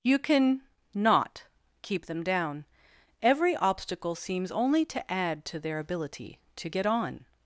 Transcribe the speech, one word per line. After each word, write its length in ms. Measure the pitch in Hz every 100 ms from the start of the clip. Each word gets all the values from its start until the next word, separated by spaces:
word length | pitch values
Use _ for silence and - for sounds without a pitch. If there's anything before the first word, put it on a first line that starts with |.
You 140 | 240 269
can 420 | - 277 262 262 _ _ _
not 500 | 202 220 165 - - - _ _ _
keep 240 | - 190
them 180 | - 165
down. 420 | 170 185 160 147 147 _ _ _ _ _
Every 340 | 226 277 349
obstacle 600 | 339 190 190 - 180 170
seems 360 | 170 - 185 185
only 320 | - 254 311
to 260 | 311 254 -
add 340 | 185 180 156
to 140 | - 160
their 200 | 160 156
ability 600 | 156 175 147 - 107 - _
to 140 | - 165
get 160 | 185
on. 400 | 196 233 165 127 - _